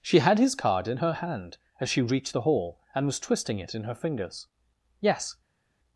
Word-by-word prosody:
She 175 - +7
had 210 +7 +6
his 265 +1 +5
card 95 - +1
in 120 +2 -2
her 165 +4 +1
hand 120 - -6 0.2
as - - -1
she 135 - +3
reached 130 +2 -1
the - - 0
hall, 85 - +1 0.2
and 135 +1 +1
was 140 -2 0
twisting 130 - -1
it 85 - -9
in 110 -1 -6
her 120 +2 -6
fingers. 150 +3 -5 0.5
Yes. - - +1
135 Hz, 200 wpm, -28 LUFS, 110-170 Hz, 0.5 s, She